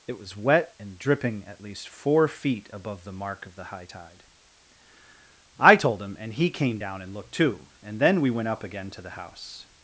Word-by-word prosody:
It 125 Hz, -, -9 dB
was 100 Hz, -2 st, -15 dB
wet 150 Hz, +10 st, +2 dB
and 100 Hz, -3 st, -16 dB
dripping 120 Hz, -3 st, -2 dB
at 100 Hz, 0 st, -19 dB
least 100 Hz, -2 st, -13 dB
four 155 Hz, +2 st, +2 dB
feet 135 Hz, -7 st, -5 dB
above 100 Hz, -2 st, -13 dB
the 100 Hz, -, -14 dB
mark 100 Hz, 0 st, -10 dB
of 95 Hz, -, -21 dB
the 95 Hz, -2 st, -15 dB
high 95 Hz, -3 st, -14 dB
tide." 85 Hz, +1 st, -20 dB, 1.4 s
I -, -, +11 dB
told -, -, -1 dB
him, 100 Hz, -1 st, -12 dB
and 110 Hz, 0 st, -11 dB
he 170 Hz, +8 st, 0 dB
came 125 Hz, -8 st, -3 dB
down 95 Hz, -2 st, -9 dB
and 95 Hz, +2 st, -14 dB
looked 105 Hz, -, -15 dB
too, -, -, -1 dB, 0.2 s
and 105 Hz, +1 st, -12 dB
then 185 Hz, -2 st, +4 dB
we 135 Hz, -3 st, +2 dB
went 115 Hz, -1 st, -4 dB
up 110 Hz, 0 st, -6 dB
again 95 Hz, -1 st, -11 dB
to -, -, -16 dB
the -, -, -15 dB
house. -, -, -15 dB
105 Hz, 215 wpm, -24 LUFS, 95-125 Hz, 1.4 s, I